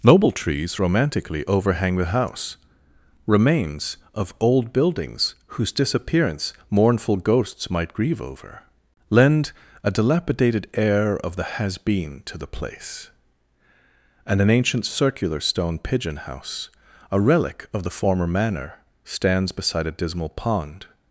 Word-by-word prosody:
Noble -, -, +9 dB
trees 80 Hz, +8 st, -3 dB
romantically 95 Hz, -, 0 dB
overhang 95 Hz, -1 st, +1 dB
the 90 Hz, -1 st, 0 dB
house; 125 Hz, +9 st, -2 dB, 0.7 s
remains 105 Hz, -, +2 dB, 0.2 s
of -, -, -5 dB
old 120 Hz, +1 st, +3 dB
buildings 130 Hz, -, +1 dB
whose -, -, -3 dB
disappearance 140 Hz, -, 0 dB, 0.2 s
mournful 110 Hz, +1 st, +4 dB
ghosts 110 Hz, +3 st, 0 dB
might 85 Hz, -1 st, -3 dB
grieve -, -, -1 dB
over, 65 Hz, +1 st, -13 dB, 0.5 s
lend 140 Hz, +6 st, +5 dB, 0.3 s
a 100 Hz, -, +1 dB
dilapidated 120 Hz, -, +1 dB
air 105 Hz, -1 st, +2 dB
of 90 Hz, +1 st, -7 dB
the 90 Hz, -, -3 dB
Has 100 Hz, -4 st, -4 dB
Been 85 Hz, -10 st, -3 dB
to -, -, -9 dB
the -, -, -10 dB
place; -, -, -10 dB, 1.2 s
and 100 Hz, -, +1 dB
an 100 Hz, +2 st, +5 dB
ancient 125 Hz, -1 st, +3 dB
circular 100 Hz, -, 0 dB
stone 85 Hz, -1 st, 0 dB
pigeon 85 Hz, -, -3 dB
house, -, -, -8 dB, 0.4 s
a 100 Hz, -, +1 dB
relic 150 Hz, +10 st, +2 dB
of 105 Hz, -4 st, -4 dB
the 90 Hz, -, -6 dB
former 90 Hz, -3 st, +1 dB
manor, 95 Hz, -, -2 dB, 0.3 s
stands 95 Hz, -1 st, 0 dB
beside 80 Hz, -3 st, -1 dB
a 80 Hz, -, -4 dB
dismal 85 Hz, 0 st, -5 dB
pond. 85 Hz, -3 st, -5 dB
100 Hz, 130 wpm, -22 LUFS, 85-120 Hz, 1.2 s, Noble